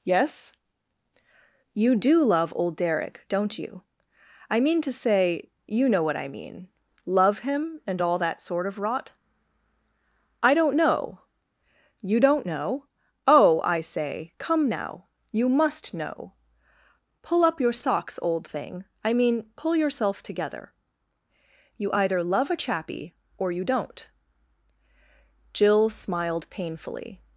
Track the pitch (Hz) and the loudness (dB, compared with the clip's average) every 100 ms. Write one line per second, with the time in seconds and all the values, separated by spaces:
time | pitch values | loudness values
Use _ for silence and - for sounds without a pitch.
0 | - 180 294 - - _ _ _ _ _ | 2 2 2 -2 -8 _ _ _ _ _
1 | _ _ _ _ _ _ _ 208 233 233 | _ _ _ _ _ _ _ 0 4 4
2 | 247 330 262 170 165 - 175 160 175 156 | 4 4 6 4 2 0 -2 0 0 0
3 | - - _ 196 208 - - 185 _ _ | -4 -10 _ -2 -2 -6 -10 -14 _ _
4 | _ _ _ - - 226 277 339 294 233 | _ _ _ -20 -4 0 2 2 0 0
5 | 240 202 180 170 - _ - 220 269 190 | 2 4 2 0 -8 _ -4 0 2 4
6 | 156 147 139 139 78 - 185 _ _ _ | 2 -2 -6 -10 -14 -14 -18 _ _ _
7 | - 185 190 208 254 285 320 320 - 185 | -2 4 4 2 -4 -4 -4 -8 -6 -2
8 | 175 175 170 - - 175 185 196 208 262 | 0 0 -2 -4 -6 -4 -4 -4 -4 -6
9 | - _ _ _ _ _ _ _ _ _ | -8 _ _ _ _ _ _ _ _ _
10 | _ _ _ _ 247 311 320 285 302 160 | _ _ _ _ 2 2 2 2 2 0
11 | - - _ _ _ _ _ _ _ _ | -4 -12 _ _ _ _ _ _ _ _
12 | 190 226 269 294 175 151 156 269 _ _ | -2 4 4 2 -4 -6 -6 -6 _ _
13 | _ _ - 294 196 160 - 170 165 - | _ _ 6 8 8 4 0 -2 -4 -6
14 | 147 - 165 _ - 320 277 165 82 - | -6 -8 -12 _ -2 2 2 0 -6 -10
15 | _ _ _ 214 247 269 311 - - 170 | _ _ _ 0 2 2 2 -2 -8 -8
16 | 151 - 185 _ _ _ _ _ _ _ | -8 -8 -14 _ _ _ _ _ _ _
17 | _ _ - 349 330 330 240 233 269 196 | _ _ -2 2 2 2 0 0 0 -2
18 | - - 170 165 165 151 135 180 - _ | -4 -6 -2 -2 -4 -10 -8 -12 -14 _
19 | 220 240 240 233 220 - 320 330 302 - | -2 2 2 0 -6 -6 -2 0 0 0
20 | 208 196 - 170 156 - - _ _ _ | -2 -4 -10 -8 -8 -10 -16 _ _ _
21 | _ _ _ _ _ _ _ - 202 202 | _ _ _ _ _ _ _ -8 -2 0
22 | 196 185 175 196 285 349 - 170 - - | 2 0 0 0 0 -4 -2 -4 -6 -10
23 | 175 _ _ _ 190 175 185 254 - - | -12 _ _ _ -4 -2 -2 -2 -4 -14
24 | - _ _ _ _ _ _ _ _ _ | -20 _ _ _ _ _ _ _ _ _
25 | _ _ _ _ _ - 208 214 220 - | _ _ _ _ _ 2 4 6 4 0
26 | - 175 170 165 - - 170 160 - 55 | -4 -4 -2 -4 -8 -8 -8 -8 -10 -10
27 | - 185 _ | -12 -16 _